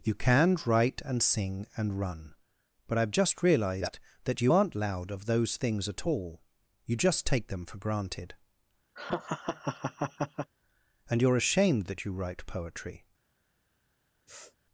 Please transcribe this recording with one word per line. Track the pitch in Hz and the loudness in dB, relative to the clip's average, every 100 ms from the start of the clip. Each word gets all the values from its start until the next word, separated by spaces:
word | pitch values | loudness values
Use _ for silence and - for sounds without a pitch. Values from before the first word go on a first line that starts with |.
You | 110 | -2
can | 104 127 123 175 180 | 0 4 6 4 2
write | 120 113 123 - | 2 4 2 -2
and | 139 123 | -4 -2
sing | - 110 95 95 104 | 0 0 -2 -4 -8
and | - 104 98 | -4 -2 -2
run, | 95 82 76 - _ _ _ _ - | -4 -6 -14 -20 _ _ _ _ -4
but | 113 | -2
I've | 113 | 0
just | 180 185 - | 2 0 2
realized | 180 143 98 95 90 - - _ | 4 4 2 -2 -4 -8 -20 _
that | - - | -4 2
you | 120 | 4
aren't | 160 196 | 6 4
loud | 104 104 92 92 | 0 -2 -2 -6
of | 98 104 | -6 0
those | 117 113 - | 2 2 0
things | 123 107 98 | -2 0 -2
at | 98 170 | -2 -2
all; | 135 87 82 _ _ _ _ | -2 -4 -12 _ _ _ _
you | - 117 | -4 2
just | - - - | 2 2 2
take | 131 - | 2 0
them | 90 87 | -8 -8
for | 98 | -6
granted. | 107 107 95 - 90 - _ _ _ _ _ - - 165 - - - - - - - - - - 143 - - _ _ _ _ _ - | -4 -2 -4 -8 -10 -16 _ _ _ _ _ -16 -6 -6 -4 -6 -6 -6 -6 -6 -8 -4 -6 -4 -6 -6 -10 _ _ _ _ _ -4
And | 117 | 2
you're | 127 127 | 4 4
ashamed | - - 196 123 | 2 4 4 2
that | 95 95 | -2 -6
you | 104 | -6
write | 92 90 90 - | -4 -6 -8 -8
poetry. | 95 85 - 87 85 _ _ _ _ _ _ _ _ _ _ _ _ _ - - _ _ | -6 -6 -10 -12 -14 _ _ _ _ _ _ _ _ _ _ _ _ _ -20 -20 _ _